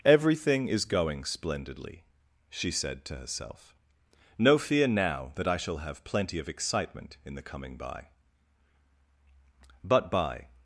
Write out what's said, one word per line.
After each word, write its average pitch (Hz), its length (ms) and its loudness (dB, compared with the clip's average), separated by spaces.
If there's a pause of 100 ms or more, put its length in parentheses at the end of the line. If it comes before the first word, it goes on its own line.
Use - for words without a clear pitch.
"Everything 147 640 6
is 101 180 2
going 78 380 0
splendidly," 69 800 -8 (460)
she - 220 -4
said 67 340 -6
to - 100 -10
herself. - 600 -12 (640)
"No 135 200 8
fear 147 300 2
now 80 480 0
that 87 120 -2
I 90 100 2
shall 87 200 -6
have 76 260 -10
plenty 92 360 -2
of 76 100 -8
excitement - 760 -6
in 69 100 -10
the 67 60 -10
coming 67 360 -12
by 64 300 -12 (1800)
but 110 280 2
by. 73 360 -2 (180)